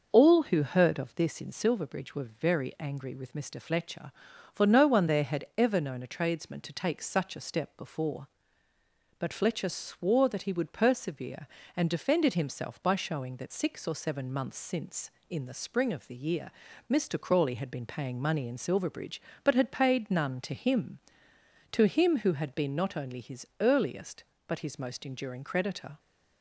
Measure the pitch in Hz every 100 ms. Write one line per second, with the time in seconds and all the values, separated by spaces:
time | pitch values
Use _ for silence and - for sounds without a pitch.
0 | _ 220 302 339 - 165 139 185 170 151
1 | 123 - 165 - - - 220 233 143 147
2 | 131 143 120 110 160 170 127 - 147 139
3 | 131 131 127 151 - - - 165 - -
4 | - _ - - - - 202 233 294 233
5 | 165 151 135 147 - - 240 202 143 127
6 | 123 - 170 165 - 143 - - 185 -
7 | - 196 180 - - 165 139 _ 127 -
8 | 160 131 139 _ _ _ _ _ _ _
9 | _ _ 170 - 214 - 180 - - -
10 | 180 247 262 196 - 175 160 - 233 254
11 | - 147 131 - - - - - 170 165
12 | - 330 320 175 143 - - - 175 185
13 | - 151 127 127 127 - - - - 156
14 | - 139 131 135 131 - - 170 - -
15 | - _ _ 170 127 123 - 233 262 156
16 | - 123 147 170 - - - - _ 285
17 | - - - 185 143 117 131 127 117 -
18 | 135 123 147 156 120 123 - 190 180 -
19 | - - - - - 247 262 - 262 254
20 | 214 180 143 127 - 107 - 254 127 -
21 | _ _ _ _ _ _ _ - 214 -
22 | 359 294 202 143 151 - 143 139 190 160
23 | 131 123 - 127 - _ 226 277 151 -
24 | - - _ _ - 165 151 - 127 -
25 | 143 127 135 123 143 180 185 180 - 147
26 | _ _ _ _